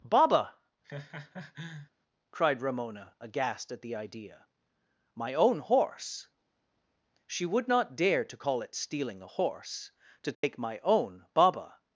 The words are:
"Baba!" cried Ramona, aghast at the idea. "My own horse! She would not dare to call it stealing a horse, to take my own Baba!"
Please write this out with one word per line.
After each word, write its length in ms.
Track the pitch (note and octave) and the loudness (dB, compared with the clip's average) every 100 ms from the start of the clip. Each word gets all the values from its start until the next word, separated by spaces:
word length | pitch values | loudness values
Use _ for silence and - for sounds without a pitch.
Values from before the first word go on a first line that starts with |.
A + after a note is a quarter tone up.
"Baba!" 520 | A#2+ A3+ D#4 E3+ G2 _ _ _ _ C#3+ - D#3 D3 F#3 - - E3 D#3 D3 _ _ _ _ | 2 4 6 4 2 _ _ _ _ -16 -14 -16 -14 -16 -14 -14 -14 -14 -18 _ _ _ _
cried 300 | - D#3+ C3 | 0 2 2
Ramona, 540 | C3 B2 A#2 G#2 G2 _ | -2 -4 -6 -10 -16 _
aghast 520 | A#2 C3+ B2+ G#2+ - | -8 -2 -2 -4 -10
at 100 | A#2+ | -12
the 140 | A#2 A2 | -8 -8
idea. 500 | G#2+ A2+ G2+ D#2+ _ _ _ _ _ _ _ - | -8 -12 -16 -20 _ _ _ _ _ _ _ -8
"My 180 | A#2+ | -4
own 260 | C3+ G#3+ F#3 | 4 4 4
horse! 680 | B2+ B3+ - - - - - _ _ _ _ _ _ _ _ _ _ | 2 4 4 -4 -12 -12 -16 _ _ _ _ _ _ _ _ _ _
She 200 | - F3 | -6 0
would 220 | A3 A#3+ | 0 2
not 280 | B3 G3+ B2+ | 2 2 0
dare 280 | F#3 D3 | 2 2
to 140 | A2+ A#2 | 0 -4
call 260 | C#3+ B2+ | -2 -2
it 120 | G#2+ | -4
stealing 480 | - - D3 B2+ F#2+ | -10 -6 -4 -4 -8
a 60 | F#2 | -8
horse, 640 | - E3 F2 - - - _ - _ | -2 -2 -2 -12 -12 -14 _ -20 _
to 100 | - | -10
take 260 | - C#3+ - | -2 -4 -2
my 220 | A2+ A2 | -8 -2
own 440 | E3+ G#3+ A2+ F2+ _ | 2 2 2 -10 _
Baba!" 420 | D#3+ F3+ C3+ D#2+ - _ | 4 4 4 -14 -20 _